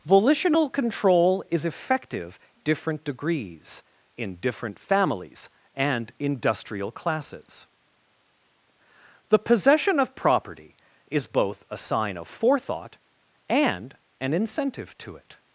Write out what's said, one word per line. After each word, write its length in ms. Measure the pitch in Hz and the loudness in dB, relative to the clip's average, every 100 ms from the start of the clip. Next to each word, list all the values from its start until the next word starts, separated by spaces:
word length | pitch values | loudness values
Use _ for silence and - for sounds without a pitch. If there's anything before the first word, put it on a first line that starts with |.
Volitional 680 | 143 196 226 302 359 330 302 | 6 6 6 2 2 2 2
control 720 | - 233 - 196 180 175 190 - | -2 -4 0 4 6 4 2 -2
is 120 | 170 | -2
effective 760 | 160 - - 254 - 107 87 - _ _ | -2 -8 -2 -2 -2 -8 -8 -14 _ _
different 400 | - 156 - 156 | -2 -2 -2 -6
degrees 800 | - 127 151 165 98 80 - - _ _ _ | -6 -6 -4 -4 -6 -12 -14 -14 _ _ _
in 200 | - 107 87 | -8 -8 -2
different 420 | 123 - 110 - | -4 -4 -10 -10
families 720 | - 196 180 98 80 - - _ _ | 0 2 2 -2 -6 -16 -18 _ _
and 380 | - 143 123 113 _ | -4 -2 -2 -6 _
industrial 760 | 143 135 123 107 - 101 98 | -4 0 0 -2 -6 -6 -8
classes. 760 | - 170 156 - 80 - - - _ _ _ _ _ _ _ _ _ _ _ _ _ - _ _ | -6 -4 -4 -8 -16 -16 -20 -20 _ _ _ _ _ _ _ _ _ _ _ _ _ -20 _ _
The 120 | 208 | 2
possession 600 | - 233 262 302 - 320 | 4 4 6 4 4 2
of 160 | 262 | 0
property 640 | - 156 120 - 78 76 _ _ _ _ | 0 2 2 0 -16 -20 _ _ _ _
is 200 | 147 - | -4 -2
both 380 | 131 101 104 _ | 0 0 -4 _
a 80 | 107 | -10
sign 380 | - 123 107 | -4 -2 -2
of 140 | 90 85 | -6 -12
forethought 680 | - 233 269 - 85 95 - _ _ _ _ - | 0 2 2 -2 -8 -8 -20 _ _ _ _ -2
and 480 | 254 269 90 123 - _ _ | 0 2 -2 -8 -18 _ _
an 120 | 135 | -2
incentive 640 | 165 220 - 277 - 90 - | -2 -2 -4 -6 -6 -14 -14
to 180 | - 76 | -14 -14
it. 240 | _ - _ | _ -20 _